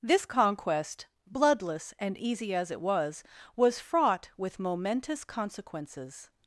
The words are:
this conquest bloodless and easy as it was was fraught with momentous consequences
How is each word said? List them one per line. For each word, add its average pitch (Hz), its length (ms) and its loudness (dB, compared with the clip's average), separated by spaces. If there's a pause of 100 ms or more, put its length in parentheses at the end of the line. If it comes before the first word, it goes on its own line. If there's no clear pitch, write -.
this 330 220 4
conquest 196 800 2 (220)
bloodless 196 720 0
and 196 180 -4
easy 220 380 -4
as 180 160 0
it 117 100 -6
was 160 420 -2 (320)
was 247 240 4
fraught 277 580 2
with 190 240 -6
momentous 190 640 -2
consequences 151 1040 -10 (160)